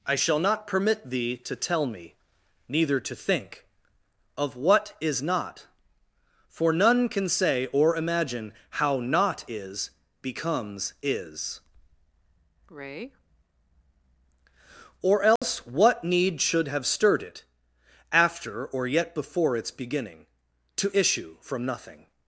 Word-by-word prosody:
I 140 - +2
shall 150 +3 +3
not 210 +4 +1
permit 205 -5 0
thee 125 -1 -2
to 125 - -7
tell 170 -4 0
me, 90 -10 -10 0.5
Neither 140 0 +2
to - - -6
think:' - - -3 0.7
Of 145 -2 -3
what 200 +11 +3
is 150 -5 0
not,' 180 +4 -3 0.8
for 165 0 +1
none 235 +7 +5
can 200 -5 -2
say 155 -8 +2
or 155 +5 +3
imagine 160 -10 -2 0.2
How 140 -2 +1
Not 160 +9 +1
Is 100 -3 -6 0.3
becomes 120 - -4
Is; 85 - -4 1.1
ray 145 - -12 1.9
or 200 +2 +3
else 230 +3 +3
what 185 - +4
need 175 -2 +2
should 165 -2 +3
have 140 -2 -3
stirred - - +4
it, - - -15 0.7
After 165 -7 +3
or 130 -1 -3
yet 170 +5 0
before 155 -1 0
its 115 - -4
beginning, 120 - -7 0.5
to 200 - +1
issue 80 - +2
from 125 -1 -6
nothing? 130 -2 -8
150 Hz, 120 wpm, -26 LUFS, 125-180 Hz, 1.9 s, none